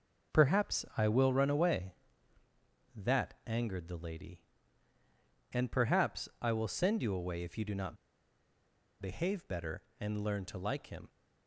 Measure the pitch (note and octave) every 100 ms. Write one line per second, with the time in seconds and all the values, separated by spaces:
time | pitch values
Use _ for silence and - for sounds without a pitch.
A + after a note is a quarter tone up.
0 | _ _ _ - C#3 F#3+ - - - -
1 | A2 A2+ C3+ C3 C#3 D3 F3 G#2 F#2 -
2 | _ _ _ _ _ _ _ _ _ A2+
3 | G2 C3 F2 - - A#2 A#2 F#2 E2+ E2+
4 | E2 D#2+ E2+ F2 _ _ _ _ _ _
5 | _ _ _ _ _ B2 B2 - A#2 F3+
6 | B2+ - - _ A#2+ A2 A2 - F#3 A3
7 | A#2+ F#2 F2+ E2+ F2 - G#2 G2 F#2 -
8 | _ _ _ _ _ _ _ _ _ _
9 | F#2+ - F3+ G3+ _ F2 D#2+ E2 _ _
10 | G#2 G#2 G#2 G2+ F#2 F#2+ F#2+ C#3+ - F2
11 | F#2 _ _ _